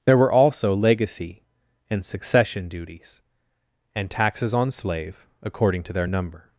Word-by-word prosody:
There 130 0 +7
were 130 +1 +5
also 125 -6 +4
legacy 105 -3 0 0.4
and 105 -3 -4
succession 100 0 0
duties, 85 -1 -15 0.7
and 100 -2 -5
taxes 110 +4 -1
on 125 +2 +1
slave, 85 -10 -6 0.2
according 95 -5 -1
to - - -12
their 90 -2 -2
number. 90 -3 -6
100 Hz, 135 wpm, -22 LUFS, 90-115 Hz, 0.7 s, There